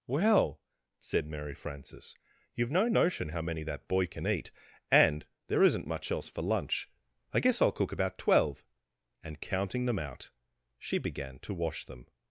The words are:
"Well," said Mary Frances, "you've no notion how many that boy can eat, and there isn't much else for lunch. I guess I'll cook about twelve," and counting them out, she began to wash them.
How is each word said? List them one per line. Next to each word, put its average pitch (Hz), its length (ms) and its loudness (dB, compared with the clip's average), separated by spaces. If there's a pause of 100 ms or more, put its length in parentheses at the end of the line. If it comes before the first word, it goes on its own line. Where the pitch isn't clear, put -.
"Well," 143 540 2 (380)
said 80 280 0
Mary 73 280 -4
Frances, - 600 -10 (400)
"you've 120 160 -2
no 190 160 2
notion 160 420 2
how 82 120 -2
many 82 220 -2
that 73 240 -6
boy 92 200 2
can 82 200 -4
eat, 92 240 -2 (380)
and 85 360 4 (220)
there 143 160 2
isn't 131 240 2
much 80 240 -4
else 80 160 -2
for - 140 -6
lunch. 87 480 -2 (440)
I 113 60 2
guess - 220 2
I'll 113 100 6
cook - 200 0
about 95 260 -2
twelve," 82 480 2 (580)
and 78 180 -8
counting 101 440 -2
them 117 140 0
out, 71 320 -8 (460)
she - 200 -4
began 71 420 -6
to - 140 -8
wash 82 320 -2
them. 62 220 -14 (240)